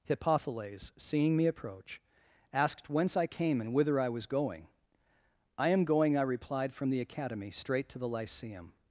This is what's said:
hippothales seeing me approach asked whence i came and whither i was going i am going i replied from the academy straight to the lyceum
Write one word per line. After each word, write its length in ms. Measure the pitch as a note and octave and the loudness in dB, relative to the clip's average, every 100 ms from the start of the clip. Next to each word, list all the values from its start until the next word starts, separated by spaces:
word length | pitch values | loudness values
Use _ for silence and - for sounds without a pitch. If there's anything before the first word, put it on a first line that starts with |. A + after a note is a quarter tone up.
| - | -2
hippothales 800 | C#3+ E3 D#3 - A2+ G#2 G2+ - - | -2 2 2 0 -6 -8 -10 -14 -12
seeing 400 | - D3+ D3+ D#3+ | -2 2 4 4
me 100 | E3 | 2
approach 540 | D#3+ A#2 F#2+ - - _ _ _ _ _ | 0 -10 -12 -16 -18 _ _ _ _ _
asked 380 | C3+ D3 - - | 0 0 0 -2
whence 260 | D3 F3+ | 0 2
i 120 | F#3+ E3+ | 0 -2
came 340 | - E3 C3 | 0 2 2
and 120 | A2+ | 2
whither 260 | B2+ D3+ C#3 | 2 4 2
i 100 | B2+ | 0
was 160 | A#2 | -4
going 420 | A2 C#3 C#3 E2 E2 _ _ _ _ _ _ _ _ - | -2 -2 -2 -6 -14 _ _ _ _ _ _ _ _ -2
i 120 | D3 | 2
am 160 | F#3+ | 4
going 320 | D#3+ D#3 D#3 C#3+ | 4 4 6 4
i 40 | |
replied 520 | C3+ B2 - C3+ C3+ | 2 -2 -4 -4 -4
from 160 | - C3+ | -2 0
the 120 | C3 | 0
academy 500 | A#2+ - C3+ A2 G2+ | -2 -6 -6 -6 -8
straight 360 | - - C3 C3+ | -8 -2 -2 -2
to 100 | B2+ | -6
the 80 | B2 | -4
lyceum 680 | A#2 A2 - A#2 F#2+ E2+ _ _ | -4 -6 -8 -10 -12 -16 _ _